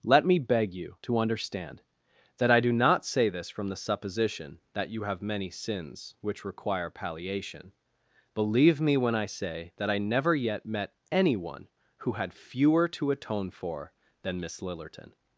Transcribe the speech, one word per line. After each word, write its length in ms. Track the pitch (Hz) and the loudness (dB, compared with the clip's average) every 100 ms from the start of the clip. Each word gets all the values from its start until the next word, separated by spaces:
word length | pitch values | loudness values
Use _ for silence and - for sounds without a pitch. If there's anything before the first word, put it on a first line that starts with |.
Let 220 | 110 139 | 6 6
me 140 | 185 180 | 6 2
beg 340 | 120 117 107 | 4 2 2
you 220 | 90 82 - | -2 -10 -10
to 160 | - 117 | -2 2
understand 640 | 113 113 - 95 85 - _ _ _ _ _ - | 2 -2 -4 -6 -6 -12 _ _ _ _ _ -2
that 120 | 123 | 4
I 100 | 120 | 6
do 140 | 120 | 4
not 320 | 120 127 180 | 4 4 4
say 240 | - 135 110 | 0 2 2
this 220 | 87 85 | 0 -8
from 160 | - 98 | -6 -6
the 80 | |
supposition 840 | 95 - 104 101 98 110 - 73 80 _ | -6 -4 -4 -4 0 0 -2 -12 -16 _
that 160 | 104 87 | -6 -4
you 140 | 113 | -4
have 180 | 104 92 | -4 -4
many 300 | 104 104 92 | -4 -4 -6
sins 640 | - - 101 78 - - _ | -6 -6 -6 -6 -12 -18 _
which 220 | 104 - | -6 -6
require 460 | 98 - - 95 85 | -8 -6 -4 -2 -4
palliation; 840 | - 92 82 90 101 - 76 95 _ _ _ _ _ _ | -6 -8 -6 -6 -6 -6 -14 -18 _ _ _ _ _ _
believe 480 | - 107 113 156 143 | -2 2 6 6 6
me 160 | 151 143 | 4 4
when 160 | 120 | 4
I 140 | 113 104 | 0 -2
say 460 | - 92 82 85 _ | -6 -6 -6 -10 _
that 140 | 101 | 0
I 80 | 101 | 0
never 340 | 101 123 156 | 2 2 2
yet 320 | 156 113 107 | 0 0 -4
met 280 | 110 107 98 _ _ | -4 -4 -6 _ _
anyone 560 | 180 185 107 85 69 - _ _ _ | 2 4 2 -4 -10 -16 _ _ _
who 140 | - | -6
had 200 | 104 95 | -4 -6
fewer 540 | - - 123 147 160 170 | -8 -12 4 4 6 2
to 240 | - 139 | 0 -2
atone 400 | 139 - 107 95 | -2 -2 -2 -2
for, 400 | - 87 76 64 _ _ _ | -6 -6 -6 -10 _ _ _
than 160 | 95 90 | -6 -4
Miss 240 | 82 - | -6 -8
Lillerton." 480 | 95 82 78 - - _ _ | -8 -8 -10 -16 -20 _ _